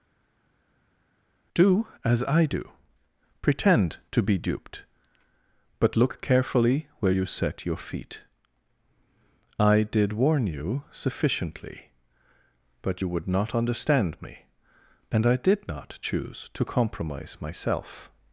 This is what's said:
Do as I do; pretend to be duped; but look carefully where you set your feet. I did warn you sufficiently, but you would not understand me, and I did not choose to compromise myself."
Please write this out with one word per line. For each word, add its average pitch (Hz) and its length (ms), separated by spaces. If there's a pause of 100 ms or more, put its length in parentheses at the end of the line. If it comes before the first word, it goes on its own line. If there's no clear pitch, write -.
(1500)
Do 190 340 (180)
as 117 200
I 160 200
do; - 180 (760)
pretend 143 560 (160)
to 113 100
be 98 160
duped; - 460 (960)
but 117 160
look - 240
carefully 127 680 (140)
where 95 100
you 95 160
set - 400
your 82 140
feet. - 420 (1400)
I 107 240
did 107 300
warn 131 340
you 82 440
sufficiently, - 1040 (880)
but 95 200
you 95 80
would 85 200
not 95 260
understand 117 680
me, - 260 (680)
and 113 120
I 120 120
did 190 320
not - 320
choose - 540
to - 100
compromise 82 760
myself." - 680 (220)